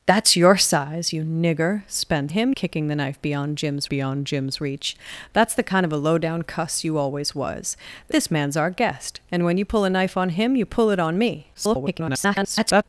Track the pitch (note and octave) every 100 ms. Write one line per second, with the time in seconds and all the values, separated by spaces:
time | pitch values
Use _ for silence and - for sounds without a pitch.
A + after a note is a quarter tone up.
0 | - G3 - F3 F3 F#3+ - D#3+ C#3 E3
1 | E3+ D#3+ D#3+ D#3+ E3+ D#3+ E3 G#3 - -
2 | - D#3 C#3+ F#3 B3 C4 F3+ D#3+ D3+ D3
3 | C#3 C#3 D3+ C#3+ C#3+ D3 D3+ C#3+ - C#3
4 | C3+ C#3 C#3 C#3+ C3+ - C#3+ C#3 - -
5 | - - - G3+ A3+ - - F#3+ F3 D3+
6 | D3+ E3 D#3+ E3 D#3 - E3 - E3 D#3
7 | C#3 C#3 D3 D3 - - - - - -
8 | - D#4 - D#3+ C#3+ D3+ D#3+ F#3 A3 C3+
9 | - - _ F3 F3 F3+ G#3 A3 F#3+ F#3
10 | F#3 F#3+ F#3 E3 A#3 C4+ F#3+ - A3 F#3+
11 | D#3+ F3+ A#3 D3+ - - G3+ A#3+ C3+ -
12 | D#3+ C3 G3+ G3+ G3 - A3 G3